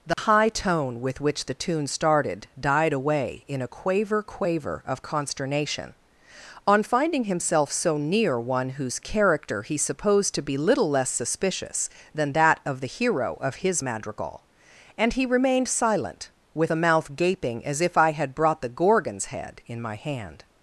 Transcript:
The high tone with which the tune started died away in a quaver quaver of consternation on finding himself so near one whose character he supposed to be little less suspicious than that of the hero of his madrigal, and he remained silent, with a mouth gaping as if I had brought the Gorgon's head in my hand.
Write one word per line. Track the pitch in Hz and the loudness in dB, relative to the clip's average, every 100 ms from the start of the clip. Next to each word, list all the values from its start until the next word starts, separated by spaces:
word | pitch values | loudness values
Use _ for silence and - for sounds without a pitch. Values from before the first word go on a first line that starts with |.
The | - 170 | -4 -4
high | - 214 220 | 2 4 4
tone | - 202 165 135 117 | 0 0 0 -2 -4
with | 131 - | -6 -2
which | 143 143 | -2 -2
the | - | -8
tune | - - 160 | -6 -4 -2
started | 143 - 160 151 127 92 - - | -2 0 4 4 2 -6 -10 -4
died | 143 143 160 | 2 4 4
away | 139 139 151 120 - - | 2 0 0 -2 -6 -8
in | 139 | -6
a | 123 | -6
quaver | - 190 190 208 214 | -4 0 0 2 -2
quaver | 208 - 180 165 127 80 - | -4 -4 -2 0 -2 -6 -4
of | 131 | -6
consternation | - 156 143 - 135 143 147 - - - _ _ _ - - - | -2 -4 -4 -6 -2 -2 -2 -6 -8 -16 _ _ _ -20 -20 -4
on | - 208 | 2 2
finding | 208 247 311 277 | 4 2 2 0
himself | 214 175 - 165 143 | 0 -2 2 2 2
so | - 175 151 | 0 0 0
near | 147 208 202 120 | 2 2 2 0
one | 117 127 131 | 0 -2 -2
whose | 135 127 - | -4 -6 -6
character | - 214 202 151 - 107 | -4 2 4 2 0 -6
he | - 151 | -2 -2
supposed | - 143 208 202 196 | -2 -2 2 4 2
to | - | -4
be | 147 135 | -4 0
little | 165 285 175 | 2 4 4
less | 139 127 | 2 0
suspicious | - 120 - 190 - - - - - - | -2 -4 -2 -2 -2 -6 -6 -6 -8 -10
than | 151 147 | -4 0
that | 147 160 - | 6 6 6
of | - 131 | 0 -4
the | 131 | -6
hero | - 240 160 107 78 | -2 0 2 -2 -2
of | 131 - | -6 -2
his | 185 175 | -2 -2
madrigal, | 131 110 107 - 76 - _ _ _ - - - | -4 -6 -8 -8 -10 -10 _ _ _ -20 -18 0
and | 226 | 0
he | 247 | 2
remained | 254 247 262 254 247 | 0 2 4 2 0
silent, | - 233 196 101 - - _ _ | 0 0 0 -2 -10 -20 _ _
with | 151 160 | -2 0
a | 160 | 2
mouth | 170 160 151 | 4 2 0
gaping | 139 175 190 135 117 | -2 0 0 -4 -4
as | 143 143 | -6 0
if | 175 175 | 2 4
I | 160 | 4
had | 156 139 131 | 2 -6 2
brought | 160 156 | 0 0
the | 123 | -6
Gorgon's | 123 180 220 139 98 - | 0 2 2 0 -8 -8
head | 95 71 - - | -8 -10 -16 -12
in | 117 | -10
my | 117 107 | -8 -8
hand. | 151 135 95 73 - _ | -8 -8 -10 -16 -20 _